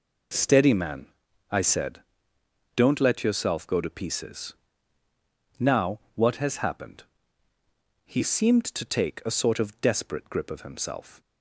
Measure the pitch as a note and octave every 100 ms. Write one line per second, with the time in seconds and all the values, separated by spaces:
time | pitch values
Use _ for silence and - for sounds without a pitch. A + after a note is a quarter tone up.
0 | _ _ _ - - C3+ C#3 G2+ E2 C#2
1 | C2+ _ _ _ _ G2+ F2+ F2 C#2 -
2 | _ _ _ _ _ _ _ - B2 C#3+
3 | C3 A#2+ A2 G2 G2+ E2 - F2 E2 -
4 | E2+ - - - - _ _ _ _ _
5 | _ _ _ _ _ _ B2+ B2 F2+ G#2+
6 | _ - A#2 A#2 C#3+ - F#2 - A#1 G1+
7 | _ _ _ _ _ _ _ _ _ _
8 | _ - - - A3 A#3+ - - A#2+ -
9 | E2+ - A2+ - A#2+ A2+ G#2 _ B2 A2
10 | - C#2+ _ E2+ - D2+ - C2+ - G1+
11 | - - _ _